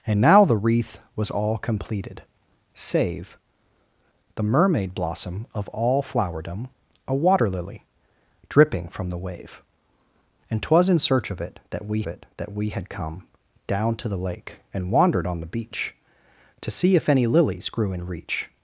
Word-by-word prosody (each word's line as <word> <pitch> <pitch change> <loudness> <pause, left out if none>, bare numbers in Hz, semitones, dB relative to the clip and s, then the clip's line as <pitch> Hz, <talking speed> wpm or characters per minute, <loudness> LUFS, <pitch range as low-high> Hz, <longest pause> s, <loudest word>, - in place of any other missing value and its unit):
And 105 -2 +1
now 205 - +9
the 115 - +3
wreath 115 0 0 0.2
was 105 -1 -2
all 105 +2 -1
completed, 105 -2 -5 0.5
save 90 +2 -1 1.0
The 110 - -2
mermaid 115 - +2
blossom 95 +6 -4
of 105 -2 -5
all 120 +5 +1
flowerdom, 95 - -4 0.4
A 135 - +1
water 175 - +4
lily, 90 -2 -7 0.6
dripping 145 - +5
from 90 +1 -7
the 90 - -5
wave. 90 0 -10 0.9
And 110 -1 -3
'twas 175 +4 +5
in 175 -3 +5
search 130 -7 +2
of 100 - -7
it - - -8
that - - -7
we 105 +1 -2
it - - -9
that 105 - -8
we 105 +1 -3
had 100 -2 -7
come 80 +3 -8 0.4
Down 110 +3 0
to 115 - -5
the 100 - -3
lake, 90 -1 -7
and 95 -1 -4
wandered 165 - +4
on 85 -2 -4
the 80 - -9
beach, 115 +4 -5 0.7
To - - -4
see 180 +1 +5
if 160 - +2
any 130 -4 +5
lilies 160 +6 +2
grew 105 -5 -2
in 90 -1 -7
reach. 90 -2 -4
105 Hz, 165 wpm, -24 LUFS, 95-125 Hz, 1.0 s, now